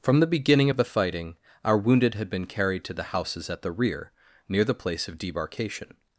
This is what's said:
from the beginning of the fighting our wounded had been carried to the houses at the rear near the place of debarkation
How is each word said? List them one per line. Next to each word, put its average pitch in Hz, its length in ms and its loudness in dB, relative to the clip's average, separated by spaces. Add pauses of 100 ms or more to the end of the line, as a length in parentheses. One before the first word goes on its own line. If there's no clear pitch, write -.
from 131 180 4
the 165 80 4
beginning 143 420 4
of 135 100 0
the - 80 2
fighting 85 500 -2 (300)
our 110 120 4
wounded 120 360 4
had 101 160 -6
been 92 160 -4
carried 95 400 -2
to 92 80 -10
the 82 100 -8
houses 87 460 -6
at 85 120 -8
the 87 100 -4
rear 95 400 -2 (360)
near 98 160 2
the 123 100 0
place - 360 -6
of 82 80 -14
debarkation 87 760 -8 (240)